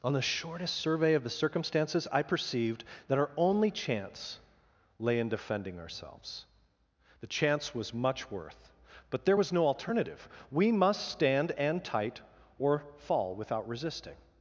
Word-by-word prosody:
On 125 +2 +1
the 135 - +2
shortest 165 +5 -1
survey 160 0 +3
of 150 -4 +3
the 120 - -5
circumstances 155 +3 0
I 135 +2 +3
perceived 115 -4 -1 0.2
that 135 - +2
our 145 +1 +2
only 195 +5 +4
chance 120 - -5 0.6
lay 120 +1 +1
in 115 -1 0
defending 100 -4 -5
ourselves. 85 0 -11 0.8
The - - -12
chance 145 -1 +1
was 115 0 -5
much 130 +3 -1
worth; - - -12 0.4
but - - -4
there 195 +1 +6
was 200 -2 +3
no 170 -3 +4
alternative. 225 +11 -1 0.2
We 190 +11 +4
must 200 -2 +3
stand 140 +5 +2
and 155 +6 0
tight, 110 - -3 0.4
or 145 +2 +2
fall 95 -10 -1
without 110 +2 -4
resisting. 120 +7 -7
145 Hz, 150 wpm, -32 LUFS, 115-165 Hz, 0.8 s, there